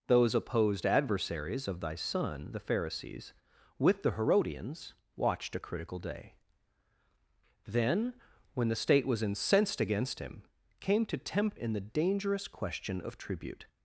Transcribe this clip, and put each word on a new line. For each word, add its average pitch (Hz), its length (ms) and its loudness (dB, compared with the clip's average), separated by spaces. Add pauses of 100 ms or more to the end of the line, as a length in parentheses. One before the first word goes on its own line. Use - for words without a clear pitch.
Those 123 280 6
opposed 107 500 2
adversaries 101 800 0
of 90 120 -4
thy 80 160 -4
Son, 80 560 -4
the 110 80 -6
Pharisees, - 760 -4 (440)
with 180 260 2
the 120 80 4
Herodians, 110 800 0 (220)
watched 113 400 -2
a 92 60 -2
critical 85 380 -6
day; - 360 -8 (1300)
then 139 500 2 (400)
when 120 140 2
the 113 80 2
state 143 280 4
was 117 160 0
incensed 147 600 2
against 104 400 0
him, 69 220 -10 (360)
came 214 260 2
to - 120 -4
tempt 208 420 -2
in 113 140 -2
the 101 80 0
dangerous 196 680 0
question 90 540 -4
of - 160 -8
tribute. - 480 -8 (200)